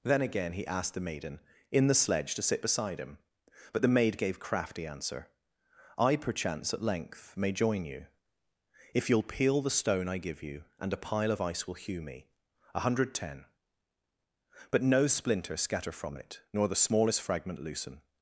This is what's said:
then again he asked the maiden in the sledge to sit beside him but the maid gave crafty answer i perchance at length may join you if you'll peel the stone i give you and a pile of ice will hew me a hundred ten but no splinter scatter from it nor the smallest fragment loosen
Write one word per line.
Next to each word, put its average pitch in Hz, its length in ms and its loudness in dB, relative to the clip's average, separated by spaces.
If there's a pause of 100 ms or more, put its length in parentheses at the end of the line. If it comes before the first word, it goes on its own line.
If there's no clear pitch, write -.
then 139 180 4
again 98 320 -2
he 98 120 -6
asked 92 280 -4
the 95 60 -4
maiden 78 420 -8 (300)
in 135 160 6
the 139 60 6
sledge 98 420 2
to - 60 -4
sit - 200 0
beside 104 380 -2
him 71 200 -12 (520)
but 95 100 0
the 123 60 6
maid 117 300 4
gave 95 220 -2
crafty 85 460 -4
answer 71 440 -8 (680)
i 131 180 6
perchance 92 560 -2
at - 100 -4
length - 540 -4
may 98 160 0
join 107 320 0
you 69 220 -10 (880)
if 123 160 0
you'll 110 120 6
peel 135 400 2
the 135 80 0
stone 95 380 2
i 92 100 -2
give 85 240 -6
you 73 220 -8 (160)
and 95 140 -2
a 95 40 -4
pile 107 320 0
of 101 120 0
ice 87 260 -4
will 90 60 -6
hew 90 280 -6
me 67 260 -12 (460)
a 90 60 0
hundred 123 340 0
ten 71 320 -8 (1200)
but 120 120 2
no 131 260 6
splinter 101 480 0
scatter 90 360 -4
from 73 240 -8
it - 260 -14 (120)
nor 104 140 2
the 90 80 -2
smallest 110 440 4
fragment 85 400 -4
loosen 71 420 -8 (200)